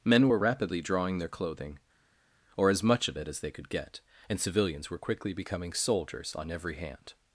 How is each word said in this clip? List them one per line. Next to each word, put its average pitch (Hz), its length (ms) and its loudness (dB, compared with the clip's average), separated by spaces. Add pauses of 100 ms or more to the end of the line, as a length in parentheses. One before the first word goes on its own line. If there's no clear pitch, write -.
Men 120 260 6
were 117 120 4
rapidly 98 460 0
drawing 92 340 0
their 85 120 -2
clothing, 76 500 -6 (800)
or 98 120 6
as 98 140 2
much 120 240 4
of 69 80 -6
it 73 120 -6
as 73 120 -8
they 76 120 -6
could - 180 -14
get, - 320 -8 (260)
and 98 100 -2
civilians 87 520 0
were 87 80 -6
quickly 104 360 -4
becoming 87 400 -6
soldiers - 600 -2
on 78 160 -6
every 85 240 -6
hand. 78 400 -12 (200)